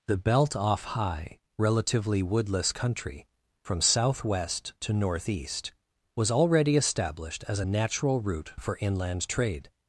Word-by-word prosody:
The 105 -3 +1
belt 130 +10 +3
off 105 -1 0
high, 90 -9 -5 0.2
relatively 110 -2 +1
woodless 95 -2 0
country, 120 -3 -5 0.4
from 85 - -4
southwest 110 -4 +2
to - - -3
northeast, 100 -1 -3 0.4
was 115 0 +1
already 150 +2 +5
established 80 - -1
as 105 - -2
a 100 - -2
natural 110 +7 0
route 95 -7 -5
for - - -5
inland 90 -3 -2
trade. 105 - -2
105 Hz, 130 wpm, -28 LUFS, 90-115 Hz, 0.4 s, already